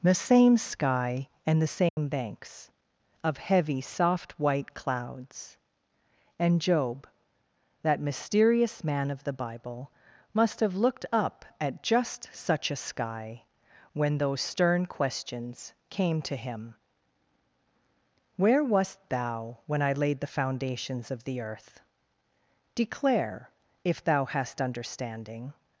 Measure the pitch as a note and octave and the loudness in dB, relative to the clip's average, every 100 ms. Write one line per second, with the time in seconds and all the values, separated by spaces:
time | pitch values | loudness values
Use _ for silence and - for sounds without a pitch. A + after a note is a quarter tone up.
0 | F3 F3+ - B3 B3 A#3 - - C#3 B2+ | 4 2 6 8 8 6 2 -2 0 2
1 | B2 B2+ C3+ _ - D#3+ D#3+ - F3 - | 0 -4 -8 _ 2 2 2 2 0 0
2 | D3 C#3+ A2+ - - - - _ _ _ | -4 -2 -4 -10 -16 -18 -20 _ _ _
3 | _ _ D#3+ C#3+ - F#3+ D3+ C3+ - - | _ _ -4 -4 2 2 4 -2 -4 0
4 | F3 - - - D3 C#3 C3+ - - B2 | 2 2 -4 -2 0 0 -4 -6 -4 -4
5 | B2 B2+ B2+ - - - _ _ _ _ | -4 -12 -14 -18 -20 -20 _ _ _ _
6 | _ _ _ - F3 F3 F#3+ E3 B2+ C3+ | _ _ _ 0 2 4 4 2 0 -6
7 | - _ _ _ _ _ _ _ D#3 D3+ | -14 _ _ _ _ _ _ _ 0 0
8 | D3 C#3 - G#3 A3 A#3 A#3 - D#3 C#3+ | -2 -6 0 4 6 6 2 -2 -2 -2
9 | C#3 C#3 - C3 A#2+ A#2 B2 A#2+ C#3 _ | -2 -2 -6 -4 -6 -6 -10 -10 -12 _
10 | - - _ G#3+ A3+ - G#3+ F#3 A#3+ - | -20 -20 _ 2 2 2 0 2 0 0
11 | - A3+ D#3 _ - _ D3 B2 - A#3 | -2 0 0 _ -20 _ -6 -4 0 0
12 | A#3+ - - - - D#3 - C#3+ - - | 0 -10 -16 -8 -2 -2 -2 -6 -8 -6
13 | A#2 A2+ A2 A#2 _ _ _ - - D3 | -6 -6 -10 -12 _ _ _ -20 -10 0
14 | D3 D3 C#3+ C#3 - - F3 F3 F3+ - | 0 2 0 0 -4 2 4 4 0 -2
15 | C#3 - - B2 A#2+ A#2+ - _ _ - | -2 -2 -8 -8 -8 -10 -18 _ _ 0
16 | F3+ D#3+ - C3+ B2 A2+ A2+ - _ _ | 2 0 -2 -6 -6 -8 -10 -16 _ _
17 | _ _ _ _ _ _ _ _ _ _ | _ _ _ _ _ _ _ _ _ _
18 | _ _ _ - G3 C4+ C#4 G3+ F#3+ - | _ _ _ 2 4 4 4 2 2 -6
19 | _ B2+ A#2+ A#2 A2+ A#2+ - D3 C#3+ C#3 | _ -2 -2 -4 -8 -12 -4 0 2 2
20 | D3 C#3 C#3+ - C3 C3 C3 B2 - B2+ | 0 -2 -4 -2 -2 -2 -4 -4 -6 -8
21 | A#2+ B2 C3+ B2+ A2 G#2+ - - _ _ | -6 -8 -6 -6 -6 -10 -14 -20 _ _
22 | _ _ _ _ _ _ _ - A3+ - | _ _ _ _ _ _ _ -4 -4 0
23 | C#4 A3+ A2 G2+ - _ _ _ F3+ E3 | 2 2 0 -6 -16 _ _ _ -2 -2
24 | - D3 C3+ C#3+ C3 - C3 B2 A#2 - | 2 2 2 -2 -4 -4 -4 -4 -10 -10
25 | A#2+ A2+ A2 A2+ B2+ - _ _ | -10 -8 -12 -12 -12 -16 _ _